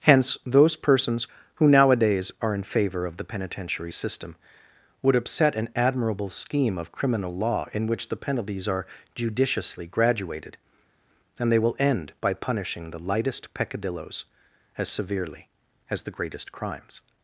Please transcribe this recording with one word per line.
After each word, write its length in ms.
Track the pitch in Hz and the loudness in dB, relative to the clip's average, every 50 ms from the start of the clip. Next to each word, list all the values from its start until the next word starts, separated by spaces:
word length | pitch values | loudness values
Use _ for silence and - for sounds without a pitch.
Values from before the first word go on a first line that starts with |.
Hence, 360 | - - 139 131 127 - - - _ | 8 8 6 6 6 0 -4 -6 _
those 300 | 131 120 139 151 165 - | 4 6 6 6 6 4
persons 520 | - - - 135 127 - - 117 117 - _ - - - _ _ | 0 2 4 4 4 4 0 -2 -4 -4 _ -12 -20 -20 _ _
who 120 | _ 156 | _ 6
nowadays 640 | 147 139 139 139 135 131 120 113 107 101 95 92 - - _ | 6 8 8 8 6 6 6 4 4 2 2 0 -4 -6 _
are 140 | - 110 104 | -2 -2 -2
in 80 | 101 95 | -2 -4
favor 420 | - - 120 104 95 90 90 90 | -2 0 0 0 0 0 -4 -4
of 120 | 87 85 | -4 -6
the 60 | 90 90 | -8 -10
penitentiary 680 | - 110 101 95 90 - - 92 85 - - 85 85 | -8 -6 -6 -6 -6 -6 -8 -8 -8 -8 -8 -8 -6
system 460 | 85 - - 110 - - - 85 80 _ _ _ - _ _ _ _ _ _ _ _ _ | -6 -4 -4 -4 -4 -6 -8 -12 -14 _ _ _ -20 _ _ _ _ _ _ _ _ _
would 140 | - 135 127 | 2 2 2
upset 400 | 123 117 - - - 160 151 110 | 2 0 -2 0 2 2 2 2
an 140 | 110 110 113 _ | -2 -6 -4 _
admirable 540 | 123 120 131 131 131 117 113 104 98 101 95 | 0 0 0 2 0 -2 -2 -2 -2 -6 -6
scheme 480 | - - - - - 143 135 117 95 | -4 -6 -6 -2 -2 0 0 0 0
of 140 | 90 82 - | -2 -6 -8
criminal 440 | - - - 127 120 107 95 90 87 | -6 -4 -2 0 0 0 -2 -4 -4
law 320 | 92 107 117 113 87 76 - - | -2 -2 -2 -2 -2 -4 -4 -4
in 120 | 107 110 | -4 -2
which 220 | 110 117 98 - | -2 -2 -4 -4
the 80 | _ - | _ -8
penalties 520 | - - - 139 127 101 101 101 98 92 | -8 -4 -4 -4 -4 -4 -4 -6 -4 -4
are 180 | 104 95 92 92 - - - _ _ _ | -2 -2 -4 -4 -8 -16 -20 _ _ _
judiciously 760 | - 120 113 107 113 135 135 - 104 92 - - - 87 | -6 -4 -4 2 0 0 2 0 -4 -4 -6 -8 -8 -12
graduated, 680 | 85 - 113 113 120 117 101 98 85 78 80 - - - _ _ _ _ _ _ _ _ _ _ _ _ _ _ _ _ - | -6 0 2 2 2 2 0 -4 -6 -8 -10 -10 -14 -20 _ _ _ _ _ _ _ _ _ _ _ _ _ _ _ _ -2
and 140 | 123 117 | 2 4
they 60 | 117 113 | 4 4
will 180 | 110 117 113 - | 4 2 0 2
end 340 | 139 143 131 95 78 - _ _ | 2 2 2 0 -4 -8 _ _
by 120 | - 101 | -2 -2
punishing 580 | 95 - - - 120 104 92 - - 85 82 80 | -2 -2 -4 -4 -2 -2 -4 -6 -8 -8 -10 -10
the 80 | 82 82 | -10 -8
lightest 540 | 85 90 98 113 113 131 120 - - - | -4 -2 -2 0 -2 -2 -4 -6 -10 -12
peccadilloes 720 | _ - 117 - - 107 95 92 87 82 80 87 - - - _ _ _ _ _ _ _ _ _ _ - | _ -6 -6 -6 -4 -8 -6 -6 -6 -6 -10 -10 -12 -12 -14 _ _ _ _ _ _ _ _ _ _ -2
as 100 | 101 - | -2 0
severely 600 | - - 101 90 101 95 90 80 71 76 - _ _ _ _ _ _ _ _ _ | 0 0 -2 -2 -2 -2 -2 -6 -8 -14 -20 _ _ _ _ _ _ _ _ _
as 120 | 107 92 | -6 -6
the 80 | - 107 | -6 -8
greatest 420 | 92 - 90 80 78 73 - - | -6 -6 -6 -6 -6 -10 -10 -12
crimes. 480 | - - 107 101 82 67 - _ - - _ _ _ _ | -10 -8 -8 -8 -8 -10 -12 _ -16 -16 _ _ _ _